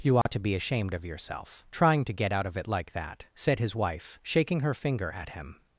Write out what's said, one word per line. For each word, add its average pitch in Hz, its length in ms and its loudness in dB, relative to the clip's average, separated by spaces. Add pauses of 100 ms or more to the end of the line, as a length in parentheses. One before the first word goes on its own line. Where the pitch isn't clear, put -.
"You 131 140 6
ought 117 140 2
to 110 100 -2
be 98 160 2
ashamed 98 380 0
of 85 100 -6
yourself, - 680 -10
trying 156 340 4
to 110 80 -4
get 98 180 0
out 98 140 2
of 90 100 -4
it 95 120 -4
like 98 260 -2
that," 80 320 -8 (100)
said - 240 2
his 113 160 0
wife, 90 460 -4
shaking 160 400 2
her 143 120 0
finger 127 380 -2
at 87 180 -10
him. 73 300 -12 (180)